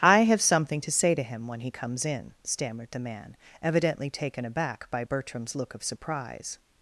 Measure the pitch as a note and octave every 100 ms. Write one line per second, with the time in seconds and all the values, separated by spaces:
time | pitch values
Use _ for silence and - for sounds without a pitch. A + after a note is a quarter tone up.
0 | F3 G#3 A3+ A3 - E3 D3+ D3+ D3 -
1 | F3 D#3 B2 A#2 A#2 A#2 B2 - A#2 B2
2 | D3+ C3+ - - - - B2+ A2+ A#2 B2+
3 | B2 G#2+ - - - - E3 E3 E3 D3
4 | C#3 - C#3+ - A#2+ B2 D3+ A2 - B2+
5 | A#2+ C#3 - A#2+ A#2 C#3 B2 G#2+ - -
6 | - D3+ A#2+ - - - _ _